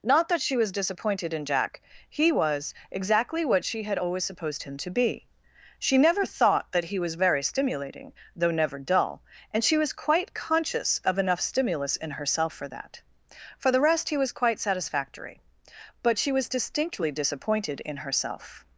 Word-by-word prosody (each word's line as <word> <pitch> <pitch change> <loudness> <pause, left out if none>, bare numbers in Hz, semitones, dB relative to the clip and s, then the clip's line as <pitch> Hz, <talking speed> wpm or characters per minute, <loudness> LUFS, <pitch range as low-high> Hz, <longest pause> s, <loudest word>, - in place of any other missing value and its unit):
Not 290 +9 +4
that 345 -2 +2
she 265 - 0
was 225 -4 +2
disappointed 190 -2 -2
in 155 -2 -4
Jack. 140 -1 0 0.3
He 315 +3 +3
was 150 - 0 0.2
exactly 215 - +1
what 195 -9 +3
she 225 -2 -3
had 205 -1 -2
always 180 +1 -1
supposed 165 -6 -4
him 140 0 -10
to 180 +6 -6
be. 245 +4 0 0.5
She 265 - +2
never 335 +8 +5
thought - - +2
that 175 -1 +1
he 195 +1 -4
was 170 -2 -2
very 170 -5 +3
stimulating, 200 - -3 0.2
though 170 -1 +1
never 155 -3 0
dull, 180 +7 +1 0.3
and 220 - +1
she 310 +7 +4
was 305 -3 +1
quite 345 +8 0
conscious 320 -1 0
of 185 +1 +1
enough 180 -2 +1
stimulus 155 - 0
in 160 -1 -8
herself 150 +3 0
for - - -9
that. - - -13 0.6
For 260 -1 +2
the 255 - +4
rest 325 +2 +3
he 300 - -1
was 270 -3 +1
quite 235 -3 0
satisfactory. 190 -3 -3 0.6
But 235 -2 +2
she 280 - +1
was 265 -2 +1
distinctly 255 - -2
disappointed 150 +4 -2
in 150 -1 -7
herself. 135 -2 -4
195 Hz, 175 wpm, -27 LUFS, 160-265 Hz, 0.6 s, never